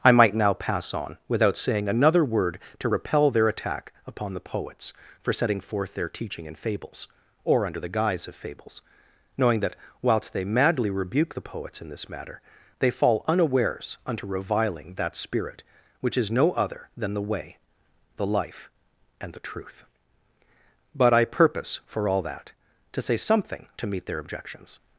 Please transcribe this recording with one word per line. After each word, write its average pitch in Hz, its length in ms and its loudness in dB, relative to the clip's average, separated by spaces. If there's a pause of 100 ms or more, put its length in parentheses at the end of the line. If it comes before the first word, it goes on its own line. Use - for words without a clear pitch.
I 127 80 10
might 117 220 8
now 104 200 2
pass - 400 -4
on 76 240 -6 (100)
without 107 280 2
saying 104 320 0
another 147 380 4
word 98 340 0 (200)
to 120 100 -2
repel 143 440 2
their 110 180 4
attack 80 440 -4 (140)
upon 98 260 -8
the 92 80 -6
Poets - 520 -6 (280)
for 123 120 0
setting 104 260 0
forth 98 360 -6
their 87 140 -4
teaching - 360 -10
in 78 100 -12
fables, - 540 -8 (340)
or 120 240 2
under 85 140 -6
the 87 80 -8
guise 101 400 -2
of - 80 -16
fables; - 440 -12 (580)
knowing 120 220 2
that 98 140 -2 (280)
whilst 113 320 0
they 95 100 -2
madly 123 460 2
rebuke 98 440 -2
the - 80 -6
Poets - 400 -10
in 80 80 -12
this 73 200 -10
matter 71 320 -12 (400)
they 127 100 4
fall 117 380 2
unawares 135 760 2
unto 110 220 -4
reviling 95 680 -2
that 87 200 -4
Spirit - 480 -4 (380)
which 127 160 0
is 110 120 0
no 131 240 4
other - 440 -4
than 104 160 -4
the 104 80 -2
Way, 98 380 -6 (580)
the 101 100 -2
Life, 95 420 -2 (520)
and 87 120 -8
the - 60 -14
Truth. - 460 -12 (1080)
But 123 200 6
I 117 100 6
purpose, - 600 2
for 104 240 -2
all 95 140 2
that, 73 280 -10 (400)
to 131 100 -4
say 120 140 0
something - 520 0 (100)
to - 100 -6
meet 98 200 -4
their 82 120 -4
objections. - 640 -12 (180)